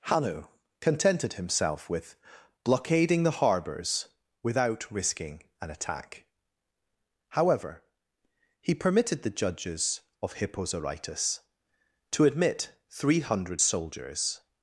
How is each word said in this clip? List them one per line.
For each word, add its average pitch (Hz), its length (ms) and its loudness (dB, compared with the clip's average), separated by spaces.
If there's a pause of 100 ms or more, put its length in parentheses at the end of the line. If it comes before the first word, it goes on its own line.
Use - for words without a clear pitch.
Hanno 92 480 0 (300)
contented 160 540 2
himself 85 560 -2
with - 260 -4 (480)
blockading 165 600 2
the 165 80 4
harbours 90 760 0 (340)
without 117 480 0
risking 85 520 -4 (180)
an 85 80 -6
attack. - 560 -8 (1040)
However, 147 540 0 (760)
he 170 140 2
permitted 190 480 2
the 113 60 -2
judges 87 720 -2 (200)
of - 120 -6
Hippo 95 320 -4
Zarytus 76 760 -4 (720)
to - 140 6
admit 147 500 2 (140)
three 156 320 2
hundred 92 400 -2
soldiers. - 840 -2 (220)